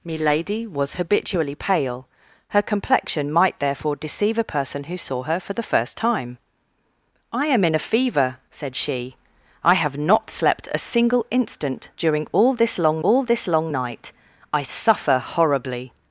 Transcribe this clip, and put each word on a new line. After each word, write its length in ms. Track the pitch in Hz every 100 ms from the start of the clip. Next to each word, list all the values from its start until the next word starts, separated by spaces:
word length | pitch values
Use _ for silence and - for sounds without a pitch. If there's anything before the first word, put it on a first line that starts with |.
Milady 600 | 170 160 156 151 170 214
was 300 | 226 147 139
habitually 600 | - 165 208 - 180 147
pale; 520 | 143 - 180 135 123 - _ _ _ _
her 120 | 202
complexion 720 | - 202 - 254 - 160 143
might 280 | 160 185 -
therefore 360 | 143 139 151
deceive 420 | 143 151 - 208 220
a 60 |
person 420 | 226 147 135 143
who 120 | 147 180
saw 260 | - 127
her 160 | 127 175
for 140 | -
the 100 | 202
first 320 | 220 123 117
time. 420 | - 233 196 123 123 _ _ _ _ _ _ _ _ _
"I 140 | 240 302
am 160 | 247
in 120 | 175
a 40 | 160
fever," 600 | - 233 262 156 127 127 _
said 260 | - 139
she; 420 | - - 127 123 - _ _ _ _
"I 120 | 160
have 220 | 180 160 139
not 320 | 151 202 -
slept 380 | - 156 - -
a 80 | -
single 460 | - 233 240 247 -
instant 600 | 254 233 - 139 131 - -
during 300 | 165 151 151
all 220 | 180 240
this 260 | 240 226 -
long 240 | 160 160
all 220 | 160 254
this 260 | 247 233 -
long 240 | 160 160
night. 420 | 139 123 117 - _ _ _ _
I 100 | 147
suffer 560 | 139 - - 208 - 131
horribly. 760 | - - 160 139 127 123 127 _ _